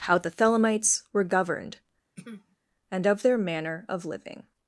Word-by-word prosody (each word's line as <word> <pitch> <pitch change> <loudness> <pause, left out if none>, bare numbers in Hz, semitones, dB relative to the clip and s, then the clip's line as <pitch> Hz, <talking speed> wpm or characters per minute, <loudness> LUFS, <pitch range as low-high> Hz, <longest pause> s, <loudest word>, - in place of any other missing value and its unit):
How 175 - +4
the 170 -2 -5
Thelemites 225 +1 +3
were 205 -1 +2
governed, 185 -1 -2 1.1
and 185 0 -4
of 205 +2 +1
their 250 -1 +4
manner 165 -2 -5
of 185 -1 -6
living. 155 - -12
190 Hz, 140 wpm, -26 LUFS, 170-220 Hz, 1.1 s, How